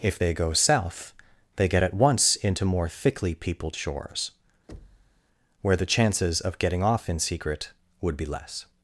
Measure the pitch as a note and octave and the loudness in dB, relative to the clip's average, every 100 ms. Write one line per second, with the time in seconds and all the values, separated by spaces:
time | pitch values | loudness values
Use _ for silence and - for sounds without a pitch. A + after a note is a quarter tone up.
0 | G#2 - F2 E2 E2 D#2+ - C#3+ F2+ - | -2 0 0 2 0 2 4 2 0 -10
1 | - - - _ _ - F#2+ F#2 F2+ G2+ | -16 -20 -20 _ _ 0 4 4 2 4
2 | C3+ B2 - - G#2 F#2 F#2+ F2+ E2 - | 4 4 2 2 0 2 2 0 -2 0
3 | C#3 - F#2 D#2+ - E2+ D#2+ - - C#2+ | 0 0 -4 -4 -6 -4 -6 -6 -6 -6
4 | - - - _ _ _ - - - _ | -8 -8 -10 _ _ _ -18 -18 -18 _
5 | _ _ _ _ _ _ G2+ F#2 F#2 - | _ _ _ _ _ _ 0 2 2 2
6 | A2 G2 F2+ E2 F#2+ - F2+ F2+ G2+ A#2 | 2 2 0 0 -4 -2 -2 2 2 0
7 | - E2 - E2+ D2+ D2+ - _ _ _ | -2 -4 -4 -4 -6 -6 -10 _ _ _
8 | F2+ D2+ D2+ D2 - - - _ | -4 -4 -6 -8 -10 -14 -16 _